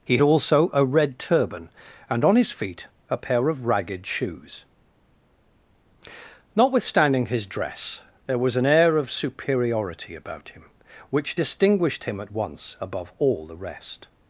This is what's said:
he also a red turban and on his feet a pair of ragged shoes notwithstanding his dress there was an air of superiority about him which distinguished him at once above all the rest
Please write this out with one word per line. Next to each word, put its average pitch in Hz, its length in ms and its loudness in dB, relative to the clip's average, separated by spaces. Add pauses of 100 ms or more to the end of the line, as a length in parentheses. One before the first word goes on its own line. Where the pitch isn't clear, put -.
he 123 180 2
also 151 520 4
a 139 120 4
red 143 340 0
turban 92 500 0 (400)
and 120 160 0
on 190 100 6
his 247 160 2
feet - 360 -8 (220)
a 127 80 -2
pair 127 320 0
of 135 160 -6
ragged 98 420 -2
shoes - 580 -8 (1900)
notwithstanding 165 720 4
his 107 200 -2
dress - 540 -8 (240)
there 127 140 -2
was 123 160 0
an 127 100 2
air 160 320 6
of 139 140 -2
superiority 117 1040 -4
about 78 340 -14
him - 220 -20 (380)
which 147 280 -2
distinguished 175 680 0
him 104 140 -4
at 101 120 -10
once 98 480 -6
above 92 380 -8
all 104 300 0
the 82 100 -14
rest - 500 -14 (220)